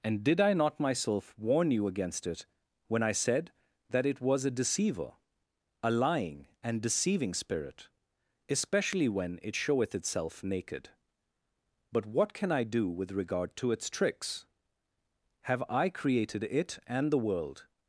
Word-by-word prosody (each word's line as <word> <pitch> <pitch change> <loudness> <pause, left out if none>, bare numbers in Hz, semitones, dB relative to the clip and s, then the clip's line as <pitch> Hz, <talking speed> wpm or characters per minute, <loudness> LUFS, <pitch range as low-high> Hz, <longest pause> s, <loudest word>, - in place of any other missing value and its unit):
And 110 -1 -1
did 165 - +5
I 205 0 +7
not 150 -3 +2
myself 125 -8 0
warn 155 +10 +3
you 105 -3 +2
against 95 -3 -3
it 85 -2 -5 0.4
when 115 0 +1
I 110 - +3
said 100 - +1 0.4
that 125 +1 +2
it 140 -2 0
was 135 +1 +2
a 140 - +2
deceiver, 180 - 0 0.7
a 115 - +3
lying 115 - +1 0.2
and 115 -1 -2
deceiving 120 - +2
spirit? - - -5 0.6
Especially 185 +7 +2
when 90 -5 -2
it 105 - -7
showeth 145 -3 +2
itself 80 +4 -3
naked. 95 -1 -5 1.0
But - - 0
what 205 - +2
can 200 -5 -2
I 130 -6 +3
do 110 -3 0
with 95 +2 -5
regard 90 -2 -3
to 125 -2 0
its 110 - -2
tricks! - - -2 0.9
Have 125 -1 0
I 190 - +3
created 125 -10 0
it - - -2
and 135 +5 0
the 145 - +5
world? 110 -3 -3
120 Hz, 150 wpm, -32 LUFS, 100-145 Hz, 1.0 s, I